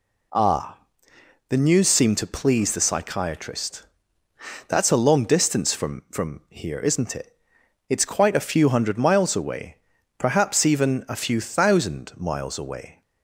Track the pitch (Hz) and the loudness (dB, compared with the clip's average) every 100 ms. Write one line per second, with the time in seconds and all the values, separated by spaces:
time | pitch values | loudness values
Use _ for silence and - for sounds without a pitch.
0 | _ _ _ 107 104 76 - - _ _ | _ _ _ 2 2 2 -4 -18 _ _
1 | _ _ _ _ _ 131 143 180 190 - | _ _ _ _ _ 0 4 4 4 4
2 | 117 104 107 - 139 120 101 - - 82 | 4 2 -4 -2 2 2 0 -2 -2 -2
3 | - - 87 78 - - - - _ _ | -6 -4 -4 -6 -10 -10 -10 -12 _ _
4 | _ _ _ _ - - - - - 131 | _ _ _ _ -18 -18 -2 -2 2 4
5 | 123 156 110 165 - 117 80 - 78 71 | 4 4 4 2 2 -2 -2 -4 -6 -8
6 | _ - 82 73 _ - 87 73 - 147 | _ -6 -6 -8 _ -12 -10 -4 -2 -2
7 | 120 - - _ _ _ _ _ _ 135 | -4 -8 -14 _ _ _ _ _ _ -4
8 | - - 208 170 - 165 147 123 107 104 | -2 2 2 2 0 4 4 4 0 0
9 | 143 196 185 - 69 62 90 - _ _ | 2 2 2 -2 -4 -8 -10 -18 _ _
10 | _ _ 127 180 202 - 156 147 135 131 | _ _ 0 2 0 0 2 2 0 0
11 | - 113 - 117 - - 196 190 110 69 | -6 -10 -2 -2 -2 0 4 2 0 -8
12 | 62 - 87 71 67 - 67 64 - _ | -12 -8 -4 -4 -6 -8 -10 -10 -14 _
13 | _ _ | _ _